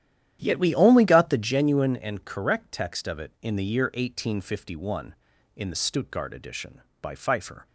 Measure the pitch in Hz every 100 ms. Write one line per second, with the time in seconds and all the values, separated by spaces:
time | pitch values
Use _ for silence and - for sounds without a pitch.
0 | _ _ _ _ - - 175 143 208 247
1 | 202 165 170 123 107 135 147 143 135 123
2 | 107 101 - - 107 226 _ - 92 -
3 | - 78 78 _ 113 101 98 117 131 123
4 | 123 - 120 104 - 107 - 80 95 90
5 | 57 - _ _ _ - 98 80 - 143
6 | - 90 69 64 65 - - - _ _
7 | 78 71 - 120 - - -